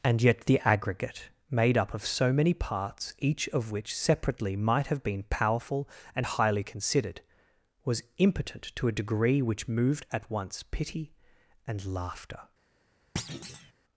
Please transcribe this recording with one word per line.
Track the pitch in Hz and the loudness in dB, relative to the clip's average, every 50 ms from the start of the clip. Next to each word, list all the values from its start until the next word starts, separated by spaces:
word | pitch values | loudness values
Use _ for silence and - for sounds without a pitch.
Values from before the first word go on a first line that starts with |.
| - | 4
And | 131 117 113 | 4 4 6
yet | 120 120 117 - - | 6 4 4 4 4
the | - 131 - | 2 2 4
aggregate, | - 117 107 107 - 104 92 - 123 117 - - - - _ _ _ _ | 6 4 4 4 2 -4 -4 -4 -8 -8 -8 -16 -18 -18 _ _ _ _
made | 131 117 113 123 120 | 0 2 4 4 4
up | 117 98 - - | 2 2 0 -4
of | 104 - | -6 -6
so | - - - 135 127 131 | -6 0 2 2 2 4
many | 143 156 175 170 | 4 4 2 2
parts, | - - - - 95 98 104 - - - - - _ | 0 -2 -2 -2 -4 -4 -6 -8 -10 -12 -12 -8 _
each | - 139 156 - - - | 0 0 0 0 -4 -2
of | - 135 113 110 | -2 -2 -2 -2
which | 110 104 107 - - | -4 -6 -6 -6 -8
separately | - - - 156 - - - - - 113 98 95 | -2 2 2 2 2 2 -4 -2 -2 -4 -2 -2
might | 101 107 110 117 139 139 | 0 2 2 2 2 2
have | - 156 139 _ | 0 -2 -2 _
been | 107 101 98 98 | -4 -4 -4 -4
powerful | - - - 113 107 113 117 - - 143 139 143 - - - - - - | -4 -2 0 2 2 2 0 -2 -4 -4 -4 -4 -6 -12 -20 -20 -8 -4
and | 127 120 | -4 -4
highly | - - - 113 110 104 104 101 | -2 0 2 2 2 2 0 -2
considered, | - - 104 - - - 143 110 95 - - - _ _ _ _ _ _ _ _ _ _ _ _ | -6 -8 -8 -6 2 2 2 0 0 -10 -12 -18 _ _ _ _ _ _ _ _ _ _ _ _
was | 127 120 110 - _ _ | -2 -2 -2 -4 _ _
impotent | - 180 202 185 - 131 - - - - - - | 4 4 4 4 2 -6 -6 -8 -12 -14 -14 -6
to | - - | -2 -2
a | 120 107 | 0 0
degree | 110 104 107 113 104 113 120 135 143 | -2 -2 -2 0 2 4 4 4 4
which | 131 113 107 - - | 2 0 -2 -2 -4
moved | - 113 113 120 127 151 151 - _ | -4 0 2 2 2 2 -2 -4 _
at | - 110 - - | -8 -8 -6 -4
once | 110 107 95 - - - - | -6 -6 -6 -6 -10 -14 -8
pity | _ - - 156 - - 160 156 - - _ _ - _ _ _ _ _ _ _ | _ -4 -4 -4 -4 -6 -8 -10 -10 -14 _ _ -20 _ _ _ _ _ _ _
and | - 110 98 95 | -8 -6 -6 -4
laughter. | 95 95 90 90 87 - - - _ - - - _ _ _ _ _ _ _ _ _ _ _ _ _ _ - - - - - - - - - - - _ _ _ _ _ | -4 -4 -4 -4 -6 -8 -12 -14 _ -16 -16 -16 _ _ _ _ _ _ _ _ _ _ _ _ _ _ -8 -8 -8 -12 -12 -12 -16 -18 -18 -20 -20 _ _ _ _ _